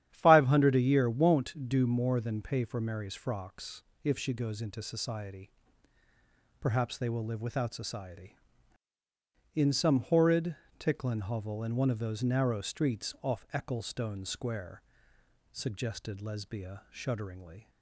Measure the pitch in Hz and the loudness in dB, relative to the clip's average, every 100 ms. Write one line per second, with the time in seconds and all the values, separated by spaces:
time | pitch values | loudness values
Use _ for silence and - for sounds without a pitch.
0 | _ - 170 160 131 147 139 131 127 139 | _ 4 10 10 10 6 8 6 4 4
1 | 120 117 165 156 123 156 127 135 123 120 | 2 4 4 4 0 -8 -2 2 2 2
2 | 123 127 113 107 - 131 113 120 113 110 | 2 0 -2 -6 -2 -4 -2 -4 -4 -4
3 | 101 - - 104 92 - - - _ _ | -8 -8 -6 -6 -8 -14 -16 -16 _ _
4 | 147 131 - 117 113 104 110 110 - 113 | -2 -2 -2 -4 -4 -4 -8 -8 -10 -8
5 | - 110 101 95 95 _ _ _ _ _ | -8 -8 -8 -12 -18 _ _ _ _ _
6 | _ _ _ _ _ _ - 120 120 - | _ _ _ _ _ _ -2 0 -2 -4
7 | 120 117 110 113 117 139 120 - 113 110 | -4 -2 -4 -6 -4 -4 -4 -6 -10 -10
8 | 92 87 92 _ _ _ _ _ _ _ | -12 -16 -20 _ _ _ _ _ _ _
9 | _ _ _ _ _ 156 143 135 165 135 | _ _ _ _ _ 0 2 2 2 2
10 | 113 165 165 165 170 156 _ _ - 143 | 4 4 6 4 0 -10 _ _ -2 -2
11 | 127 113 95 113 104 107 113 117 135 113 | -2 -2 -4 -6 -4 -6 -4 0 0 0
12 | 113 107 123 131 131 107 - - 151 110 | -4 -2 0 2 0 -2 -6 -2 -2 -2
13 | - - 139 117 - 139 - 120 - - | -8 -8 -6 -6 -4 -8 -4 -6 -6 -6
14 | 113 98 95 - 120 113 87 92 _ _ | -6 -6 -8 -6 -6 -6 -8 -16 _ _
15 | _ _ _ _ _ - - 101 117 104 | _ _ _ _ _ -8 -8 -6 -6 -6
16 | - 98 104 104 98 110 92 98 _ - | -10 -8 -8 -8 -8 -10 -10 -14 _ -10
17 | 139 110 101 92 87 87 - _ | -6 -4 -6 -10 -16 -20 -20 _